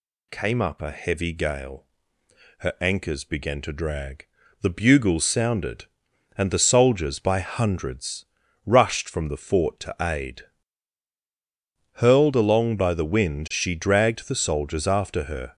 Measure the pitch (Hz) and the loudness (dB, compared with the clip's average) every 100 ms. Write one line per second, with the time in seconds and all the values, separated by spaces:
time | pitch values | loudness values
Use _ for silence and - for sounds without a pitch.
0 | _ _ _ - 104 123 92 - 76 - | _ _ _ -6 -2 0 -2 -4 -10 -6
1 | - 82 85 82 78 71 67 67 _ _ | -4 -2 -4 -2 -4 -4 -10 -16 _ _
2 | _ _ _ _ - _ 92 - 90 98 | _ _ _ _ -20 _ -8 -2 -2 -2
3 | 87 71 - 78 76 71 76 73 80 73 | -4 -8 -6 -6 -4 -6 -8 -6 -6 -6
4 | 69 69 - _ _ _ 95 87 113 143 | -8 -14 -20 _ _ _ -4 0 4 6
5 | 104 82 - - 117 113 64 58 - _ | 4 0 0 -2 0 -2 -4 -10 -18 _
6 | _ _ _ - 98 87 - 123 127 101 | _ _ _ -4 0 2 4 6 6 4
7 | 73 69 95 95 90 - 110 90 67 64 | -4 -2 -2 -2 -4 -2 0 0 -4 -8
8 | - - _ _ _ _ - 123 107 - | -10 -12 _ _ _ _ 4 6 6 -2
9 | - 90 78 71 - 98 76 _ - - | -6 -6 -6 -8 0 2 2 _ -14 -6
10 | 85 76 65 64 - _ _ _ _ _ | -4 -4 -6 -12 -20 _ _ _ _ _
11 | _ _ _ _ _ _ _ _ _ - | _ _ _ _ _ _ _ _ _ 2
12 | 120 135 151 131 104 110 117 104 92 82 | 4 6 6 2 4 2 2 0 0 0
13 | 78 107 92 73 78 - 92 82 95 101 | 0 0 0 -2 -6 -4 -4 -2 2 4
14 | 113 113 - 135 - 76 73 78 95 98 | 2 -2 -8 -4 -2 -2 -2 -2 0 0
15 | 95 85 71 69 64 | 0 -6 -6 -8 -10